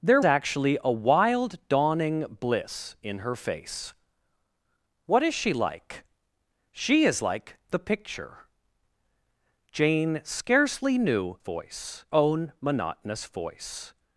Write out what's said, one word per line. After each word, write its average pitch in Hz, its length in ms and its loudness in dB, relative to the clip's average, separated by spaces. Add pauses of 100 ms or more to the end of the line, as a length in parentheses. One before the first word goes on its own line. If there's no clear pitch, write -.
There 247 220 6
actually 143 580 2
a 131 80 2
wild 180 680 2 (100)
dawning 156 560 2 (160)
bliss - 600 -4
in 101 160 -6
her 120 160 -6
face. - 580 -8 (1120)
"What 233 180 4
is 330 120 0
she 202 180 -2
like?" 90 520 -4 (680)
"She 311 320 2
is 160 160 2
like 101 380 -6 (100)
the 139 100 -4
picture." - 680 -8 (1300)
Jane 156 520 0
scarcely 269 720 0
knew 107 400 2
voice - 760 -10
own 156 460 2
monotonous 110 680 -4
voice. - 680 -12 (240)